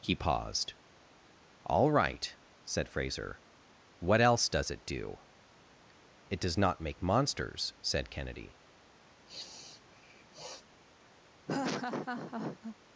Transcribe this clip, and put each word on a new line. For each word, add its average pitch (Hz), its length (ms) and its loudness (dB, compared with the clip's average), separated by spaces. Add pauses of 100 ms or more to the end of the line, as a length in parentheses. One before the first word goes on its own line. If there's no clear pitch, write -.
He 92 140 2
paused. 57 580 -2 (920)
"All 107 240 6
right," 113 440 0 (300)
said - 240 -2
Fraser. 65 540 -4 (560)
"What 98 200 6
else 120 300 6
does 73 220 2
it 58 160 -8
do?" 52 340 -6 (1080)
"It 95 100 -2
does 87 160 0
not 95 240 4
make 76 220 -4
monsters," 95 760 0
said - 280 -2
Kennedy. 60 480 -10 (4000)